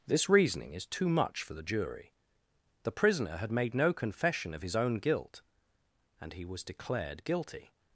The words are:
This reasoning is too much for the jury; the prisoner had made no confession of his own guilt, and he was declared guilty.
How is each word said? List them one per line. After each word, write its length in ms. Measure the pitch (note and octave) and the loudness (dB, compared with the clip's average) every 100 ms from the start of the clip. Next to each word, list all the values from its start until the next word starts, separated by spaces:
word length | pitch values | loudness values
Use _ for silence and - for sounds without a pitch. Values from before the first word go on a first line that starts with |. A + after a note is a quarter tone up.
| - | 0
This 220 | D3 - | 0 6
reasoning 440 | G3+ F3 - A1+ | 6 6 0 -8
is 120 | D#2+ | -10
too 220 | - - F3+ | -8 -2 2
much 360 | E3 - - | 4 2 -2
for 100 | - | -8
the 100 | D#2 | -8
jury; 500 | D#2+ G#2+ D2+ A#1+ - _ _ _ _ _ _ _ | -4 -2 -2 -6 -14 _ _ _ _ _ _ _
the 80 | - | -6
prisoner 460 | - G#3 F3+ F#2 F2 | 4 4 4 -2 -4
had 140 | G#2+ | -2
made 220 | A#2 A#2+ | 0 0
no 200 | B2+ D#3+ | 2 2
confession 600 | F3 A2+ - E3+ - F2 | 2 -4 0 0 0 -6
of 80 | D#2+ | -6
his 140 | F#2 | -2
own 200 | G#2+ B2 A2 | 2 2 2
guilt, 440 | C#3+ C3 - - _ _ _ _ _ _ _ _ | 0 0 -2 -18 _ _ _ _ _ _ _ _
and 140 | D#2+ | -12
he 120 | F#2 | -10
was 180 | F2 F#2 | -8 -8
declared 600 | - - - B2 D2+ C#2+ | -10 -12 -4 -4 -4 -6
guilty. 480 | - F3 D3+ - - _ _ | -2 -2 -2 -12 -16 _ _